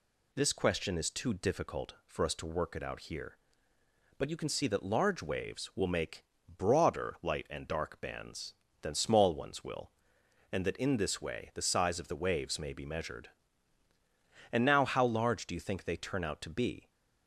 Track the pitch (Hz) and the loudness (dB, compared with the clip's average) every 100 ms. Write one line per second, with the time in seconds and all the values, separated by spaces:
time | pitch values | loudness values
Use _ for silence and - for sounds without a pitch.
0 | _ _ _ - 139 - 113 95 - 85 | _ _ _ 0 0 4 2 4 0 0
1 | 78 - 131 92 98 87 82 69 65 - | -2 -2 -2 0 0 0 -4 -6 -6 -12
2 | _ - 82 - 82 82 85 82 69 65 | _ -2 0 0 -4 -2 -2 -4 -6 -8
3 | - 76 - - _ _ _ _ _ _ | -8 -8 -8 -16 _ _ _ _ _ _
4 | _ _ 143 160 151 - 131 101 95 113 | _ _ -4 -2 -2 0 0 0 2 2
5 | 202 180 76 65 57 - - - 92 87 | 2 0 -2 -2 -4 -8 -10 -2 2 2
6 | 80 - _ _ - 85 95 147 160 71 | 0 -6 _ _ -20 0 4 6 6 2
7 | 58 - 85 73 - 73 67 80 73 - | -6 -4 -2 -2 -4 -10 -4 -2 -4 -6
8 | 62 58 57 - - _ _ _ 92 - | -8 -8 -10 -12 -12 _ _ _ -4 -2
9 | - 110 98 73 60 - 62 50 - _ | 6 8 6 4 -8 -10 -10 -10 -12 _
10 | _ _ _ _ _ 98 92 92 131 127 | _ _ _ _ _ 0 0 0 0 2
11 | 90 - 69 57 - - - 101 87 85 | 0 0 -4 -8 -8 -4 0 2 2 0
12 | 80 82 90 82 65 - 73 67 69 80 | -6 -2 0 0 -2 -4 -4 -6 -6 -6
13 | - 58 - _ _ _ _ _ _ _ | -6 -10 -14 _ _ _ _ _ _ _
14 | _ _ _ - - 120 127 143 131 135 | _ _ _ -20 -2 2 6 6 4 4
15 | 127 113 117 107 - 85 - 95 - 85 | 2 4 2 0 -4 -6 -4 -6 -4 -4
16 | - 98 82 71 85 80 120 57 _ _ | -4 -2 -2 -6 -6 -2 -2 -2 _ _
17 | _ _ | _ _